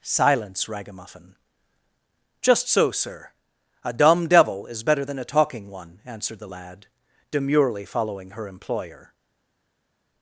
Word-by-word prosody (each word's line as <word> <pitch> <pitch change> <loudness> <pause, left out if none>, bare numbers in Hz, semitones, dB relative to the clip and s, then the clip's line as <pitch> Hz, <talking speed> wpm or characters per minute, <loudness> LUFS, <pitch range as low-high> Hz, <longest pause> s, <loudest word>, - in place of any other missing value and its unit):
"Silence, 110 -10 +1
ragamuffin!" 95 -3 -13 1.1
"Just - - +3
so, - - +4
sir! - - -5 0.5
'a 120 - -5
dumb 165 +7 +5
devil 160 - +5
is 115 -2 -9
better 145 +1 +1
than 140 -1 -8
a 125 - -7
talking 120 -8 0
one!'" 90 -1 -16
answered 115 -2 -7
the 105 - -13
lad, 90 0 -15 0.4
demurely 135 -7 0
following 100 -5 -6
her 105 +1 -10
employer. 95 -2 -9
110 Hz, 125 wpm, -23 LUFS, 95-140 Hz, 1.1 s, dumb